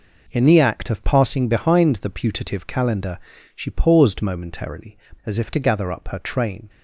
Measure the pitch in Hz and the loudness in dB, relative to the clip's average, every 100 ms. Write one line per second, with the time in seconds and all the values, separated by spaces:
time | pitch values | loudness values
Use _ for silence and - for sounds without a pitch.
0 | _ _ _ 123 135 170 127 - - 110 | _ _ _ 2 6 6 4 -2 -6 0
1 | - 139 139 139 123 110 - 175 165 113 | 2 4 2 0 0 0 2 4 2 0
2 | 98 - 113 - - 95 - 135 123 104 | -6 -4 -4 -4 -6 -8 -6 -4 -2 -2
3 | 92 87 - - - - - - 165 165 | -6 -10 -16 -20 -20 -12 -6 0 4 6
4 | 127 - 101 90 87 - - 78 104 _ | 4 2 -6 -6 -10 -10 -10 -10 -16 _
5 | _ - - 104 110 143 127 104 92 87 | _ -12 -6 -4 -4 -2 -2 -2 -4 -6
6 | - 95 - - 113 95 101 _ | -6 -6 -4 -4 -4 -6 -16 _